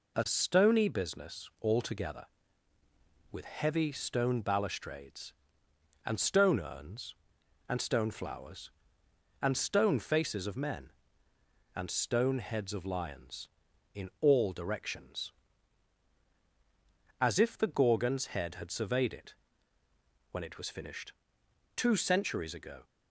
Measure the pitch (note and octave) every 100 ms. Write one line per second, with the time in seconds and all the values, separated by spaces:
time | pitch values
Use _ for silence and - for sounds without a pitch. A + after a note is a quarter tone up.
0 | _ - A2+ - - F3+ G#3+ A3+ G#3 G#2+
1 | F2 - D2+ - - _ A2 A2+ - G#2
2 | D#2+ C2+ - _ _ _ _ _ _ _
3 | _ _ _ D#2+ - - D3+ D#3 D#3 -
4 | - B2 B2 B2 G#2+ G2+ G2+ - - C#2
5 | C#2 - - _ _ _ _ _ _ _
6 | - A2 - G3 G3 A#2+ D2 C#2 D2 G#2+
7 | - - _ _ _ _ - B2+ - B2
8 | A2 - D2+ C2 C2+ F#2+ - _ _ _
9 | _ _ _ _ C#3 C3 - G3+ A3 C3
10 | - D#3 D#3+ G2+ F#2+ G2+ D3 E2+ C2 _
11 | _ _ _ _ _ _ _ F#2 F#2 -
12 | - A#2+ B2+ C3 F#2+ A2 G2+ G#2 F#2+ F#2
13 | E2 C2+ B1+ - - _ _ _ _ G2+
14 | F#2 _ D3+ C3+ G2+ F2+ F2+ G#2+ - -
15 | - - - _ _ _ _ _ _ _
16 | _ _ _ _ _ _ _ _ _ _
17 | _ _ B2 C#3+ A3+ - G#3 D3 B2 A2
18 | A#2+ C3+ - G2+ F2 F2+ F2 - G2+ B2+
19 | B2 C#2+ - - _ _ _ _ _ _
20 | _ _ _ F#2 E2 - - - D2+ D2
21 | - _ _ _ _ _ _ - A#3+ G#3+
22 | - F#3 G3+ G#2 D#2+ E2 D2 C2+ - _
23 | _